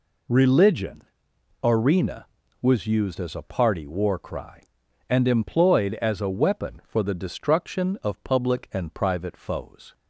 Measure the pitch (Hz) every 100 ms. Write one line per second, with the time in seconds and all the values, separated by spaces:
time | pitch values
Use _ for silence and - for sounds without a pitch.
0 | _ _ - 123 131 135 208 135 87 -
1 | _ _ _ _ _ _ 117 113 120 185
2 | 113 117 - _ _ _ 123 123 107 110
3 | 101 87 85 82 - - 120 90 73 85
4 | 104 92 - 76 52 - _ _ _ _
5 | _ 127 123 120 107 160 180 147 101 107
6 | 95 95 101 98 160 202 69 62 _ 113
7 | 98 90 90 - - 165 - - 185 196
8 | 107 - - 131 123 123 - 98 82 -
9 | 98 90 85 - - 80 52 50 - _